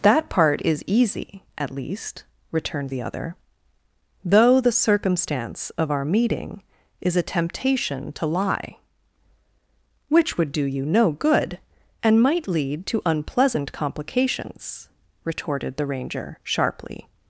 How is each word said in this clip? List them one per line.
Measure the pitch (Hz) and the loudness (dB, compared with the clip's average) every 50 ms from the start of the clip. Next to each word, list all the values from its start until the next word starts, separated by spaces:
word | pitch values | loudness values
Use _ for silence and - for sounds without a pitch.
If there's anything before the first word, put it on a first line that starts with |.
"That | - 196 240 311 311 - | 6 4 4 4 0 0
part | - 190 165 151 147 - - | 2 4 4 4 4 2 0
is | 160 156 147 - | -2 -2 -2 -2
easy, | - 190 233 247 202 - - - - - 190 _ _ _ | 0 2 2 2 2 0 -6 -10 -10 -14 -20 _ _ _
at | - 147 - | -6 -6 -6
least," | - 139 123 - - - - - - - - _ _ _ _ _ | -4 -8 -6 -6 -6 -8 -8 -12 -14 -14 -20 _ _ _ _ _
returned | - 160 156 - - 147 139 | -4 -4 -4 -2 -4 -4 -4
the | 135 135 127 | -4 -6 -6
other. | 120 - - - - 165 175 _ _ _ _ _ _ _ _ _ _ _ _ _ _ _ _ _ - | -6 -6 -6 -6 -6 -6 -8 _ _ _ _ _ _ _ _ _ _ _ _ _ _ _ _ _ 0
"Though | 175 190 214 233 247 254 262 | 4 6 8 8 8 6 6
the | 233 247 | 4 2
circumstance | 226 - - - 208 208 - 190 180 170 - - 147 127 117 101 - - - - | 0 2 2 2 2 2 2 0 0 0 0 -2 -4 -4 -4 -6 -8 -12 -12 -10
of | - - 160 139 | -4 -4 -2 0
our | 147 139 139 | 0 -2 0
meeting | 147 180 226 240 220 156 - - - - 196 _ _ _ _ _ _ _ _ | 2 2 2 2 2 0 -2 -4 -8 -10 -14 _ _ _ _ _ _ _ _
is | - 185 160 | -4 0 0
a | 180 | 0
temptation | 170 - - 185 165 175 - - - 262 269 247 - - 143 131 - 151 | -2 0 -2 -2 -2 -2 -4 -2 0 0 0 0 -2 -4 -6 -6 -6 -10
to | 147 - 165 | -6 -4 -2
lie." | 151 160 180 202 196 131 - - - - _ _ _ _ _ _ _ _ _ _ _ _ _ _ _ _ _ _ _ _ _ _ _ _ _ _ _ | -2 0 0 0 -2 -2 -4 -6 -12 -16 _ _ _ _ _ _ _ _ _ _ _ _ _ _ _ _ _ _ _ _ _ _ _ _ _ _ _
"Which | 294 339 311 - - - | 4 4 4 4 0 -2
would | 160 143 | -2 0
do | 143 156 143 | 0 -2 -2
you | 139 135 135 135 | -2 -2 -2 -2
no | 151 165 226 233 170 | 2 4 4 4 4
good, | 147 - - 311 294 - - - 180 - _ _ _ _ _ _ _ _ - | 2 2 2 4 4 4 2 0 -6 -12 _ _ _ _ _ _ _ _ 2
and | 220 220 226 | 4 4 6
might | 233 269 320 349 302 | 4 4 2 0 -2
lead | - 170 160 143 135 143 156 190 - | -2 -2 0 0 -2 -4 -6 -4 -4
to | - - - | -4 0 0
unpleasant | 170 160 151 151 - - 247 262 277 - 151 143 - | 0 0 0 -4 -2 2 2 2 2 2 -2 -4 -4
complications," | - - 156 139 - - 147 - - 254 262 247 - - - - - - - - - - - _ _ _ _ _ _ _ _ | -6 -4 -4 -4 -4 -6 -10 -2 0 0 0 0 -2 -6 -8 -12 -12 -14 -14 -14 -14 -16 -20 _ _ _ _ _ _ _ _
retorted | 165 156 - - - 143 139 131 131 131 | -6 -6 -6 -4 -4 -4 -4 -4 -4 -4
the | - 147 | -2 -2
Ranger, | 139 139 131 127 - - 131 - - 156 _ _ | -2 -2 -4 -6 -6 -6 -8 -8 -8 -12 _ _
sharply. | - - - 139 - - - - - - - - _ _ _ _ | -4 0 0 0 0 -2 -6 -12 -12 -12 -14 -16 _ _ _ _